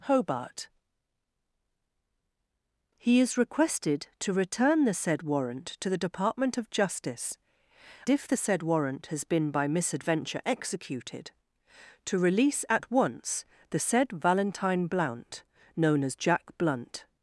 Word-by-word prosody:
Hobart. 280 - -1 2.3
He 245 0 +5
is 255 -1 +3
requested 240 - +1
to 200 - -2
return 250 - +3
the 220 -6 +2
said 160 -3 0
warrant 135 -4 -3
to 195 - -3
the 185 - +1
Department 225 +8 -1
of 235 -3 -5
Justice, 170 - -2 0.7
if 280 +1 +2
the 265 - +2
said 200 -8 +1
warrant 155 -5 -1
has 150 -2 -4
been 155 -3 0
by 145 0 0
misadventure 160 -2 -1
executed, 195 - -5 0.7
to 195 - -1
release 220 +11 +3
at 225 +1 +1
once 265 +2 0 0.2
the - - -1
said 255 +2 +3
Valentine 185 0 +1
Blount, 160 -10 -4 0.3
known 155 -3 +3
as 130 -1 -3
"Jack 170 0 0
Blunt." 145 -9 -3
180 Hz, 120 wpm, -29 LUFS, 155-235 Hz, 2.3 s, He